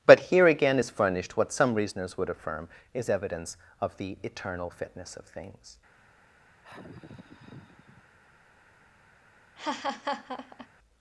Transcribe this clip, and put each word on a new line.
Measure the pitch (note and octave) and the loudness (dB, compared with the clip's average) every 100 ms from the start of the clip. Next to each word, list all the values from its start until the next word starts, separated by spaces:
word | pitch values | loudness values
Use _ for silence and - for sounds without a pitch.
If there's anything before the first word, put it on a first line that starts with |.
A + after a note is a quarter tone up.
But | - C3+ | 12 10
here | - F3+ F3 | 10 6 6
again | D3 C#3 C3+ | 6 2 2
is | A#2 | -2
furnished | - G2 F2+ F2+ - | 0 0 0 -4 -2
what | G#2 | -2
some | - C3 | 0 0
reasoners | G#2+ G#2 - F#2 - | 0 -4 -6 -8 -6
would | F2 | -6
affirm | E2 - D#2 E2+ - _ | -6 -8 -10 -12 -20 _
is | B2+ A#2 | -8 -2
evidence | G2+ F#2+ E2+ E2+ - - _ | -2 -2 -8 -10 -16 -20 _
of | G2 - | -8 -6
the | G2 - | -12 -10
"eternal | A#2 - G2+ F2+ F2 | -12 -10 -8 -8 -10
fitness | - - F#2 F2+ - | -10 -12 -12 -16 -18
of | - | -18
things." | - F#2+ G2 - - _ _ _ _ _ _ _ _ - - - - - - - - - - - - - - _ _ _ _ _ _ _ _ _ _ _ _ _ _ _ - D#4 C4+ C#4+ - - B3 - C4 - - - _ _ _ | -16 -16 -20 -20 -20 _ _ _ _ _ _ _ _ -20 -20 -20 -20 -20 -20 -20 -20 -20 -20 -20 -20 -20 -20 _ _ _ _ _ _ _ _ _ _ _ _ _ _ _ -10 -8 -6 -6 -6 -6 -8 -10 -16 -14 -20 -20 _ _ _